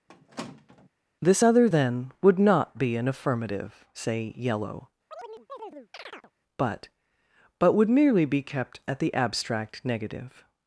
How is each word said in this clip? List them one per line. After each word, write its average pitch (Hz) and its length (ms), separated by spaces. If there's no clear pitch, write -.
This 190 220
other 233 260
then 131 540
would 185 180
not 196 380
be 117 200
an 123 120
affirmative, 110 840
say, 113 440
yellow, 110 520
but 120 300
but 175 140
would 208 160
merely 254 360
be 139 160
kept - 460
at 135 100
the 160 160
abstract 113 720
negative. 120 580